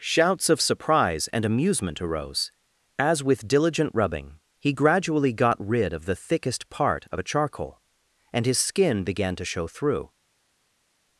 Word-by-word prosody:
Shouts 175 Hz, +2 st, +3 dB
of 160 Hz, -, +5 dB
surprise 120 Hz, -, +2 dB
and 110 Hz, -1 st, -2 dB
amusement 110 Hz, -, 0 dB
arose 80 Hz, -5 st, -3 dB, 0.5 s
as 150 Hz, +2 st, +2 dB
with 135 Hz, -5 st, 0 dB
diligent 155 Hz, +3 st, +2 dB
rubbing 75 Hz, -9 st, -3 dB, 0.2 s
he 145 Hz, -, 0 dB
gradually 150 Hz, 0 st, +3 dB
got 120 Hz, +1 st, +3 dB
rid 105 Hz, -3 st, -1 dB
of 80 Hz, -1 st, -9 dB
the 95 Hz, -, -1 dB
thickest 130 Hz, -, -4 dB
part -, -, -1 dB
of -, -, -6 dB
a -, -, -4 dB
charcoal, 150 Hz, -1 st, -3 dB, 0.5 s
and 120 Hz, -1 st, -1 dB
his 130 Hz, -2 st, +2 dB
skin 165 Hz, -, +2 dB
began 95 Hz, -2 st, -3 dB
to 90 Hz, -, -9 dB
show 85 Hz, -2 st, -4 dB
through. -, -, -3 dB
120 Hz, 150 wpm, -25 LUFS, 95-155 Hz, 0.5 s, of